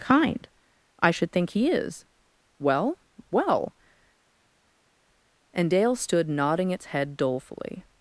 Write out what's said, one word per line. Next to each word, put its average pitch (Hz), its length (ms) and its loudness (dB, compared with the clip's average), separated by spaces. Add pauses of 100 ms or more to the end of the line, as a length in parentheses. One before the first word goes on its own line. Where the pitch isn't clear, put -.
"Kind! 277 480 2 (500)
I 170 120 6
should 165 200 -2
think 180 200 0
he 240 180 0
is. - 360 -4 (540)
Well, 143 380 0 (340)
well!" 226 420 0 (1800)
And 170 180 0
Dale 208 280 4
stood 170 320 0
nodding 156 420 0
its 185 160 -6
head 143 300 -4
dolefully. 131 680 -6 (160)